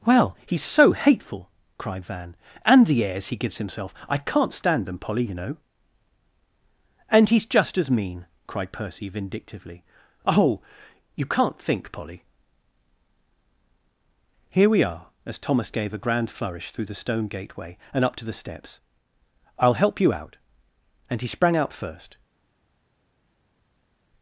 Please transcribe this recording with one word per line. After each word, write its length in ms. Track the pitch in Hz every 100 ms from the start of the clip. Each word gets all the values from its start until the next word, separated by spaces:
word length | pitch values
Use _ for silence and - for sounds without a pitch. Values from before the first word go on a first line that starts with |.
"Well, 300 | 226 254 110 - -
he's 160 | 170
so 300 | - - 262
hateful," 560 | - 285 262 - 95 - _ _ -
cried 280 | 110 95
Van, 300 | 90 92 87 - - -
"and 220 | - 262 185
the 160 | 127
airs 240 | 101 92 -
he 80 |
gives 240 | 113 113 -
himself! 340 | 104 - 95 - -
I 80 | 143
can't 360 | - - 240
stand 340 | - 185 160 135
them, 100 | 92
Polly, 280 | - 110
you 100 | 117
know" 220 | 90 92 151 _ _ _ _ _ _ _ _ _ _ _ _ _ _ _
"And 220 | 220 214
he's 160 | 226
just 320 | - 233 - 185
as 140 | 139
mean," 340 | 117 98 90 85 _ -
cried 240 | 104 95
Percy 380 | - 101 - 98
vindictively. 760 | 101 98 107 - 101 90 87 _ _ _ _
"Oh! 340 | - 170 165 104 _ - - _ _
you 140 | - 143
can't 340 | - 156 -
think, 300 | - 110 -
Polly. 320 | - 78 87 _ _ _ _ _ _ _ _ _ _ _ _ _ _ _ _ _ _ _ _ _ _ _
Here 200 | 185 208
we 120 | 214
are," 280 | 101 85 - _
as 140 | - -
Thomas 320 | - 131 110
gave 240 | 113 107
a 60 | 101
grand 320 | 117 117 117
flourish 400 | - 101 85 -
through 140 | -
the 100 | 104
stone 320 | 104 - 113 107
gateway, 500 | 98 92 - 87 87 -
and 100 | 135
up 120 | 127
to 100 | -
the 80 | 113
steps. 460 | 104 - 82 - - _ _ _ _ _ _ _ -
"I'll 160 | 123
help 240 | 120 202 -
you 120 | 185
out," 260 | 85 76 - _ _ _ _ _ _ _
and 100 | 117
he 60 | 120
sprang 280 | - 175
out 180 | 165 139
first. 440 | - 90 82 - - _ _ _ _ _ _ _ _ _ _ _ _ _ _ _ _ _ _ _ _